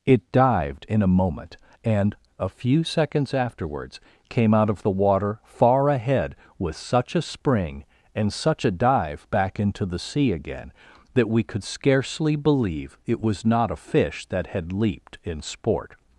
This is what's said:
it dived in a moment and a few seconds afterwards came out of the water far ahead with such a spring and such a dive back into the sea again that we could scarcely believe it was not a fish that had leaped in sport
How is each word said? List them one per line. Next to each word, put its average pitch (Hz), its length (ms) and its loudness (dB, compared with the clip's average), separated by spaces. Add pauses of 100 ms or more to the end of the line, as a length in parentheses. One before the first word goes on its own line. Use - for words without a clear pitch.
it 127 240 4
dived 101 580 2
in 107 140 2
a 92 140 4
moment 80 400 -2 (260)
and 104 320 0 (240)
a 92 100 -4
few 139 340 0
seconds 147 520 -2
afterwards 78 640 -6 (300)
came 113 220 2
out 107 160 4
of 104 140 -4
the - 80 0
water 98 540 2
far 135 460 2
ahead 117 460 -2 (220)
with 80 180 -6
such - 400 -2
a 175 60 0
spring 87 640 -4 (300)
and 107 180 0
such - 320 -2
a 120 80 2
dive 92 580 0
back 98 300 -2
into 101 240 -2
the 90 160 -6
sea 139 320 -2
again 67 400 -8 (440)
that 117 120 4
we 110 160 2
could - 200 -6
scarcely 139 720 0
believe 123 720 -2
it 120 140 -2
was 104 240 -2
not 113 260 2
a - 60 -6
fish - 520 -2
that 92 180 -4
had 87 260 -6
leaped 101 520 -4
in 80 180 -8
sport - 540 -4 (240)